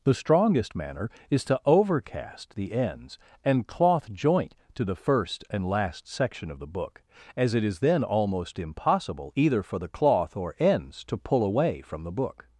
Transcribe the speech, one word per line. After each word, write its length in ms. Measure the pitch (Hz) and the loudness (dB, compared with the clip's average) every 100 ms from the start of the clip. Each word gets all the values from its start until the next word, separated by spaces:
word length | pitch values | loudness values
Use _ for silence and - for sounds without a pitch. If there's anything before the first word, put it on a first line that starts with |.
The 120 | - | 4
strongest 600 | 127 - 160 220 151 104 | 2 4 4 6 2 0
manner 360 | 90 73 71 101 - - | -6 -6 -6 -8 -8 -2
is 160 | 139 | -2
to 160 | - 135 | 2 2
overcast 920 | - 170 208 156 - - 107 - - | 6 6 6 0 -2 -10 -10 -14 -12
the 180 | - 98 | -8 -4
ends 460 | - 117 98 127 - - - | -2 -2 -4 -16 -20 -20 -4
and 220 | 143 131 107 | 2 2 0
cloth 460 | - 175 170 - | 2 4 4 -2
joint 420 | 95 143 180 104 - _ | -2 2 2 -2 -12 _
to 100 | - | -4
the 100 | 98 | -4
first 480 | 92 - 135 90 - - | -2 2 2 0 -10 -6
and 180 | 104 92 | -4 -2
last 380 | 101 95 - - | 0 -2 -6 -14
section 460 | - 127 - 80 | -4 -4 -4 -12
of 80 | 71 | -10
the 80 | 71 | -8
book, 340 | 90 80 - _ - - | -6 -6 -10 _ -20 -14
as 180 | - 127 | -2 0
it 120 | 117 | 2
is 160 | 107 92 | 0 0
then 240 | 139 156 | 2 2
almost 560 | 120 107 104 92 87 - | 0 0 0 -2 -6 -8
impossible 760 | 80 78 156 190 - 73 73 - | -10 -4 0 0 -2 -10 -6 0
either 280 | 151 117 | 2 2
for 160 | - 95 | -2 -8
the 80 | 85 | -8
cloth 480 | - 147 104 82 104 | 0 2 2 0 -6
or 200 | 87 - | -8 0
ends 460 | 175 143 69 - - | 0 0 -4 -18 -10
to 120 | - | -10
pull 280 | - 131 101 | 0 0 2
away 340 | 110 160 76 | 2 0 -2
from 240 | - 78 | -10 -10
the 80 | 82 | -8
book. 340 | 95 131 - - | -6 -6 -8 -20